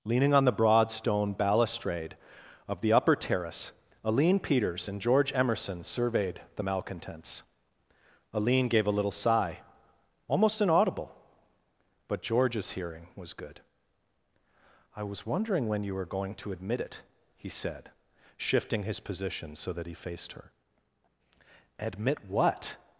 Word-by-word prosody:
Leaning 125 +6 +3
on 140 -1 +7
the 125 - +7
broad 110 0 +5
stone 105 -2 0
balustrade 100 -5 0 0.5
of - - -4
the - - +2
upper - - +6
terrace, 85 -2 -3 0.3
Aline 150 - +4
Peters 115 - 0
and 100 0 -6
George 135 +6 +4
Emerson 115 -8 0
surveyed 115 -5 -1 0.2
the - - -3
malcontents. 95 -4 -5 0.9
Aline 125 +4 +3
gave 110 -3 +4
a 105 - +3
little 100 0 0
sigh, 115 +3 +2 0.7
almost 215 +1 +3
inaudible; 175 -6 +3 0.9
but - - -3
George's 115 -3 +1
hearing 85 -2 -8
was 90 -3 -8
good. - - -13 1.3
"I 105 - -6
was 100 -2 -6
wondering 185 - 0
when 105 -1 -1
you 100 -1 -4
were 95 -1 -4
going 95 +3 -4
to 100 +1 -7
admit 95 +7 -3
it," - - -7 0.4
he - - -10
said, - - -3 0.5
shifting 105 -3 0
his 100 -2 -4
position 95 -6 -6
so 90 - -3
that 85 -1 -7
he 85 - -9
faced 85 +1 -8
her. - - -18 1.3
"Admit 110 +5 -2
what?" 95 - +1
105 Hz, 135 wpm, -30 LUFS, 95-120 Hz, 1.3 s, on